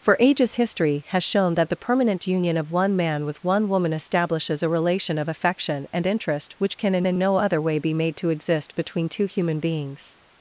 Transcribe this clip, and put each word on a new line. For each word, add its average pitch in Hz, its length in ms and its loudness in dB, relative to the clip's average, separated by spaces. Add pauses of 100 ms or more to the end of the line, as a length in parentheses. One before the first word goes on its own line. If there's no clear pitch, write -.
For 202 180 4
ages 262 360 4
history 156 540 0
has 180 140 0
shown 185 300 2
that 165 160 2
the 170 60 0
permanent 240 500 0
union 180 320 2
of 156 140 -4
one 190 240 2
man 160 280 0
with 147 200 -6
one 196 260 2
woman 180 240 2
establishes 160 680 0
a 165 60 0
relation 170 500 0
of 147 80 -2
affection 160 680 -4
and 170 140 -2
interest 170 500 -4
which - 220 -2
can 190 160 0
in 180 120 0
in 180 120 0
no 190 200 2
other 180 240 0
way 156 160 0
be 156 160 0
made 160 240 -2
to 175 100 -2
exist 156 460 -2
between 165 340 -4
two - 160 -2
human 170 340 -2
beings. 147 600 -6 (240)